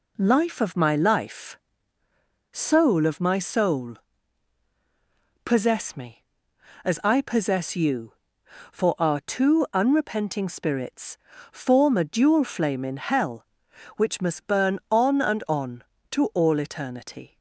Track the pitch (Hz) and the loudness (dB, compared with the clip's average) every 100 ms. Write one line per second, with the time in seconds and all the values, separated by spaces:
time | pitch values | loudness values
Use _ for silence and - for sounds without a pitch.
0 | _ - 196 269 339 - 202 175 156 151 | _ -2 2 4 2 -2 -4 2 2 2
1 | 185 202 107 - - - _ _ _ _ | 2 2 -2 -14 -18 -20 _ _ _ _
2 | _ _ _ _ _ - - 311 320 170 | _ _ _ _ _ -10 2 4 4 4
3 | 156 147 180 190 175 226 202 139 120 113 | 2 0 0 0 -2 0 0 0 -6 -16
4 | _ _ _ _ _ _ _ _ _ _ | _ _ _ _ _ _ _ _ _ _
5 | _ _ _ _ - 233 220 220 - - | _ _ _ _ 0 2 2 -2 -4 -12
6 | 120 - _ _ _ _ - - 190 165 | -14 -18 _ _ _ _ -20 -8 -4 0
7 | 202 262 - 233 202 190 165 180 156 127 | 2 0 0 -2 0 -2 -2 -2 0 -2
8 | 113 _ _ _ _ - - - 180 - | -6 _ _ _ _ -20 -20 -2 0 2
9 | 160 143 - - 269 320 302 190 220 302 | 0 0 -6 0 2 2 2 0 2 2
10 | - 220 208 - 190 - 160 139 127 - | 0 -4 -4 -4 -6 -4 -4 -4 -6 -12
11 | - - _ - - - - 254 294 220 | -18 -18 _ -20 -20 -8 4 4 6 2
12 | 156 220 285 311 269 - 151 131 131 135 | 0 2 2 4 0 -2 -2 -2 -6 -8
13 | - 262 160 117 _ _ _ - - - | -2 -2 -2 -6 _ _ _ -20 -20 -2
14 | 214 - 180 - - 202 190 196 _ 220 | -2 0 -4 -4 -2 0 2 -2 _ 2
15 | 262 277 262 214 - 151 127 120 _ _ | 2 2 0 -2 -2 -4 -4 -10 _ _
16 | _ - 294 180 165 151 143 - 135 123 | _ -2 0 2 2 2 -4 -8 -10 -10
17 | - - 131 _ | -14 -16 -18 _